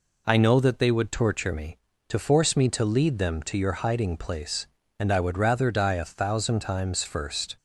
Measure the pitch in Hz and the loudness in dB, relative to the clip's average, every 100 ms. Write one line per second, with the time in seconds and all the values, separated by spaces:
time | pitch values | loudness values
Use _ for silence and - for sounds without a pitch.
0 | _ _ - 110 110 127 127 123 123 113 | _ _ 2 4 6 6 4 2 2 2
1 | 110 - 113 - 95 80 78 - _ _ | -2 0 0 0 -4 -6 -8 -14 _ _
2 | _ 107 - 147 160 143 131 - 110 117 | _ -6 2 2 4 2 2 2 0 2
3 | 160 113 90 80 - 101 95 90 117 120 | 0 0 -2 -2 -4 -2 -2 -2 -2 -2
4 | 98 82 - 82 76 - - _ _ _ | -2 -4 -6 -8 -6 -8 -8 _ _ _
5 | 101 95 90 90 107 120 127 107 98 90 | 0 2 0 0 0 2 0 0 0 -2
6 | 82 - 98 110 104 113 - 95 92 90 | -6 -4 -2 -2 0 -2 -2 -4 -2 -4
7 | - 82 71 - - - | -6 -6 -6 -8 -8 -10